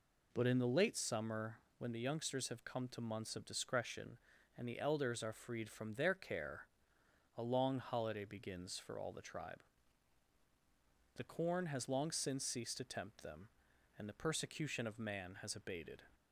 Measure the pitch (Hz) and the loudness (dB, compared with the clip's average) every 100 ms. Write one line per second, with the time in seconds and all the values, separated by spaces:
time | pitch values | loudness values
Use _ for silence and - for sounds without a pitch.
0 | _ _ _ - 120 127 123 127 226 - | _ _ _ 4 6 8 6 6 6 2
1 | - 113 110 110 110 110 _ _ 120 117 | 0 2 2 0 -2 -6 _ _ -2 0
2 | 123 156 - 139 - 120 - 131 127 - | 0 0 0 -2 -2 -4 -4 -2 -2 -2
3 | 117 110 110 110 - - - 127 113 - | -2 -2 -2 -6 -4 -4 2 2 2 -6
4 | 107 120 - - - - 120 - 139 151 | -8 -10 -18 -20 -18 -6 -4 0 2 4
5 | 127 117 113 - - 117 110 - 110 107 | 4 2 -2 -4 -4 -2 -2 -4 -6 2
6 | 165 185 - 92 71 - - _ _ _ | 2 2 -2 -2 -2 -6 -12 _ _ _
7 | _ _ _ - 120 127 131 135 - 120 | _ _ _ -4 2 4 4 2 0 0
8 | 113 104 101 101 - 90 90 - - 110 | 2 0 -4 -6 -6 -6 -6 -8 -6 -4
9 | 95 - - - 82 - - _ _ _ | -4 -6 -8 -6 -6 -10 -14 _ _ _
10 | _ _ _ _ _ _ _ _ _ _ | _ _ _ _ _ _ _ _ _ _
11 | _ - - - 170 180 175 135 - 131 | _ -8 -6 0 2 2 2 0 2 2
12 | 160 - - 135 - 123 113 - 127 - | 4 2 0 0 0 -2 -2 -4 -4 -4
13 | 95 - - 78 104 _ _ _ _ - | -6 -8 -12 -10 -14 _ _ _ _ -8
14 | 104 - 160 156 - - 147 - 113 107 | -8 -2 -2 0 -4 -4 -2 0 -2 -2
15 | 110 101 90 92 107 104 - 90 73 - | -2 -2 -4 -8 -6 -6 -4 -4 -6 -12
16 | - - _ | -16 -20 _